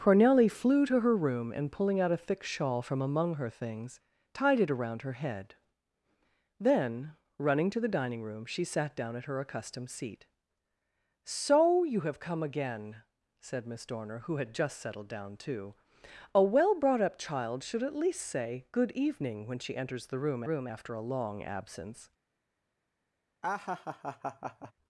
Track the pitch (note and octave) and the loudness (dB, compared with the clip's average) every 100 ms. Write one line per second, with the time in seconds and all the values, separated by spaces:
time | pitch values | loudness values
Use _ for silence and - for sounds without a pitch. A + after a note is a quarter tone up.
0 | G#3 G3 A#3+ C4+ A3 - A#3+ C#4+ C#4 B3+ | 8 10 10 8 6 4 4 4 4 4
1 | A#3 A3 D3 B2 A#2 C#3 D3 - G3 G3 | 4 2 2 0 -2 -4 -4 0 0 2
2 | F3+ E3+ - F#3+ - - C#3+ B2 - C3+ | 2 0 -2 -4 -4 -2 0 0 -2 -2
3 | C3+ D3 E3+ D3+ A#2+ - A#2 A2 A#2+ - | 0 0 0 -2 -6 -6 -8 -8 -12 -14
4 | _ _ _ - C#4 C4+ E3+ B2+ A#2 A2+ | _ _ _ 0 2 4 2 0 -2 -4
5 | C3+ B2+ D3 G2+ G2 - _ _ _ _ | -8 -6 -6 -6 -10 -20 _ _ _ _
6 | _ _ _ _ _ _ G#3+ C4 B2+ A#2 | _ _ _ _ _ _ 4 4 2 -2
7 | D3+ - _ - C#3+ C#3+ F3+ A3+ A3+ F#3 | -8 -14 _ -2 2 4 2 0 0 0
8 | B2+ A#2 G#2+ G#2+ A#2 - F3 E3 D3+ - | -2 -4 -6 -8 -8 -4 -2 -2 -4 -4
9 | A#2 A#2+ D3 C3+ C#3 B2 - B2+ B2 - | -6 -6 -6 -6 -6 -8 -8 -12 -12 -10
10 | B2 G2 _ _ _ _ _ _ _ _ | -10 -10 _ _ _ _ _ _ _ _
11 | _ _ - - - D4 E4+ F4+ E4+ A3 | _ _ -12 -8 4 6 8 6 2 0
12 | D#3 C3+ E3 E3 D#3 D3 C3+ A2 G#2+ A2 | -2 -6 -6 -4 -2 -2 -4 -6 -10 -14
13 | _ _ _ _ - B2+ A#2 A#2 - A#2 | _ _ _ _ -8 -8 -6 -12 -8 -8
14 | G#2+ A2+ C#3+ D3+ A#2 A2+ D3 - A#2+ G#2 | -8 -10 -6 -4 -4 -2 -2 -2 -10 -10
15 | G#2 A2 G2+ G2+ - A#2 G2 - _ _ | -10 -10 -10 -10 -8 -6 -8 -14 _ _
16 | - - - G3+ G3 B3 F#4 F#4 C4+ B3 | -20 -20 0 4 6 6 4 4 4 4
17 | F#3 - - C#3+ A#2 B2+ - A3+ C4+ D4 | 2 0 -4 -4 -2 -6 -4 -4 -2 0
18 | F4 - - C#3 A#2 B2+ - A#3+ B3 - | 0 -2 -6 -4 -4 -6 -4 0 0 0
19 | D4 - C3 G#2+ G#2+ B2 - B2 C3 B2+ | -2 -2 -4 -4 -8 -8 -6 -6 -4 -6
20 | - C3 D3 B2+ A#2+ D#3 B2+ A2+ - A2+ | -6 -2 -2 -2 -2 -2 -4 -10 -8 -8
21 | A2+ C3 A2+ G#2 - G2 G2+ - F#2+ - | -4 -2 -2 -4 -6 -8 -8 -12 -12 -14
22 | - _ _ _ _ _ _ _ _ _ | -20 _ _ _ _ _ _ _ _ _
23 | _ _ _ _ E3+ G3+ - F3+ - - | _ _ _ _ -4 -4 -6 -8 -8 -10
24 | C#3+ C3 C#3 - D3 - A2+ _ | -10 -8 -10 -8 -14 -12 -20 _